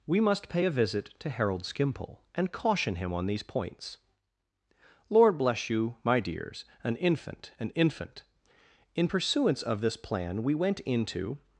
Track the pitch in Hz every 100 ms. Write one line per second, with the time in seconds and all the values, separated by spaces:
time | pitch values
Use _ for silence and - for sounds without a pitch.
0 | - 190 214 196 - 170 180 135 110 104
1 | - _ 156 120 104 92 - - 143 -
2 | - - _ - 185 - 233 190 - 87
3 | 90 87 92 104 - 127 87 - - -
4 | _ _ _ _ _ _ _ _ - _
5 | _ 214 226 160 127 113 - 113 113 120
6 | 120 123 90 78 - - - - 123 117
7 | 180 160 - - - _ 110 - 165 -
8 | - - _ _ _ _ _ _ _ -
9 | 175 185 - 294 247 135 - 104 113 -
10 | - 101 87 98 123 151 185 196 - 120
11 | 107 - 92 143 _